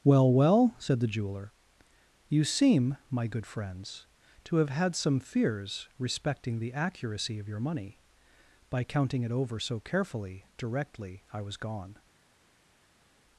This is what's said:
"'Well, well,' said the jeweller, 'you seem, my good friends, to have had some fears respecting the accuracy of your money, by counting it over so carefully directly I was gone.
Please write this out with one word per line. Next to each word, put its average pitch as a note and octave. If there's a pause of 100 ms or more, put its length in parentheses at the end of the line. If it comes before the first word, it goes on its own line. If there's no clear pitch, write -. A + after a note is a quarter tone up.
"'Well, C3+
well,' F#3
said C3
the A#2+
jeweller, G2+ (720)
'you D3+
seem, C#3+ (140)
my A#2+
good A2
friends, G2 (380)
to -
have D#3
had E3
some C#3+
fears A2+ (100)
respecting -
the A#2
accuracy B2
of G2+
your G#2+
money, A#2+ (720)
by B2
counting C3+
it A#2
over A#2+
so A2+
carefully G#2 (120)
directly A2+
I G#2+
was G2+
gone. G#2+ (1400)